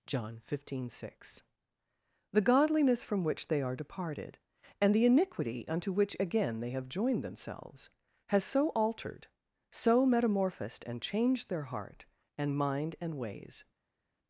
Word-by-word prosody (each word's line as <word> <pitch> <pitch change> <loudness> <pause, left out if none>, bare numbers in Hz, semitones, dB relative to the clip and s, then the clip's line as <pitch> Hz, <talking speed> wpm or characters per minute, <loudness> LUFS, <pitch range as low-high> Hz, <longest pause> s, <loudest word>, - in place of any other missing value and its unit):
(John 115 -4 -5
fifteen 135 -1 -6
six) - - -11 0.9
The 215 - +5
godliness 270 +1 +5
from 195 -5 -2
which 155 - -2
they 155 -3 +2
are 130 -1 -2
departed, 155 +3 -8 0.4
and 200 +1 +5
the 225 +2 +5
iniquity 245 - +3
unto 170 +5 -2
which 200 +1 +1
again 190 - 0
they 120 - -4
have 130 +1 -5
joined 215 - 0
themselves, - - -9 0.4
has 200 -2 +3
so 280 +3 +2
altered, 220 -2 -2 0.4
so 240 +3 +4
metamorphosed 200 - +1
and 120 0 -7
changed 240 +4 0
their 175 -6 -3
heart, 130 -3 -9 0.3
and 145 -1 -1
mind, 145 +3 -1
and 165 -3 -5
ways. 115 -6 -8
180 Hz, 140 wpm, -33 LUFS, 135-230 Hz, 0.9 s, The